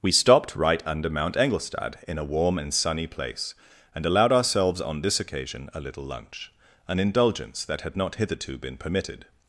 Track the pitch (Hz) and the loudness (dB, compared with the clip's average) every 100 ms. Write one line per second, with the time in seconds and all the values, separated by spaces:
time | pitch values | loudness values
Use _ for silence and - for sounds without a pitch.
0 | 98 - - 135 - - 80 82 80 78 | 4 4 8 8 6 0 2 2 0 -4
1 | 80 76 80 - 135 104 - - 60 - | -2 -2 0 2 0 0 -4 -8 -8 -10
2 | - 78 73 76 87 90 73 - 85 80 | -8 -6 -2 2 2 0 -2 -2 -2 -2
3 | 80 - 65 - - - - - _ - | -6 -6 -8 -8 -10 -12 -20 -20 _ -4
4 | 82 95 117 127 123 104 92 87 69 76 | 2 4 6 4 4 2 2 0 -4 -2
5 | 92 - - 71 65 62 67 80 67 71 | -2 -2 -4 -8 -8 -10 -10 -10 -10 -10
6 | 67 62 52 - - _ _ _ - 92 | -10 -10 -12 -16 -16 _ _ _ -4 0
7 | 101 113 120 - 62 - - 78 - 98 | 2 4 4 2 -8 -10 -6 -6 -4 -4
8 | 95 - 107 76 - 64 65 65 - 95 | -4 -2 -4 -2 -6 -8 -10 -8 -2 -2
9 | - - - _ | -4 -14 -20 _